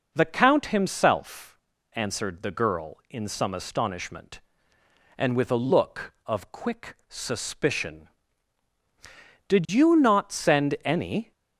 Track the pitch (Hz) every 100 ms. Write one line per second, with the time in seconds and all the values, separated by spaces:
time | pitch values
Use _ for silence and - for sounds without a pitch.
0 | _ - 160 - 254 294 - 214 190 -
1 | 165 87 - - - _ _ _ _ -
2 | 104 - 104 87 104 92 113 87 78 -
3 | _ 120 104 - 107 92 - - 113 90
4 | - 85 - - _ _ _ _ _ _
5 | _ - 131 123 123 123 127 165 - -
6 | - _ - 104 - - - 226 - -
7 | _ - - 117 - - 147 - - 78
8 | 80 _ _ _ _ _ _ _ _ _
9 | - - - _ _ 196 160 214 320 330
10 | 254 202 - - - 143 143 143 - 165
11 | 87 139 226 _ _